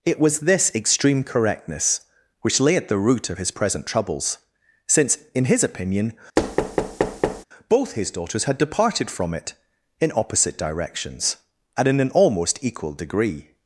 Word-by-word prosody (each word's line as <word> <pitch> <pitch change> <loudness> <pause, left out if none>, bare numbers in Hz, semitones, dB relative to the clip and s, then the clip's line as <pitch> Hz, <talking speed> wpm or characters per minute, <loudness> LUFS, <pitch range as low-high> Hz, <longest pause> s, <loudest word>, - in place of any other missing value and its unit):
It 170 - 0
was 155 0 +4
this 185 +4 +4
extreme 135 +5 +3
correctness 115 -6 0 0.4
which - - +3
lay 150 +6 +5
at 175 - -1
the 105 - 0
root 115 +4 +1
of 90 - -7
his 90 0 -2
present - - -2
troubles, - - -2 0.5
since, - - +5 0.2
in 130 0 +1
his 245 - +4
opinion, 100 +5 -2 1.6
both - - +2
his - - -4
daughters 85 +6 -4
had 135 -1 -1
departed 200 +9 +1
from 85 -2 -4
it 80 - -8 0.4
in - - +1
opposite - - +2
directions 75 -5 -3 0.4
and 120 +2 +1
in 135 +1 +3
an 130 -1 +1
almost 85 - +3
equal 80 -11 -5
degree. 95 0 -4
115 Hz, 150 wpm, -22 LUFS, 90-140 Hz, 1.6 s, lay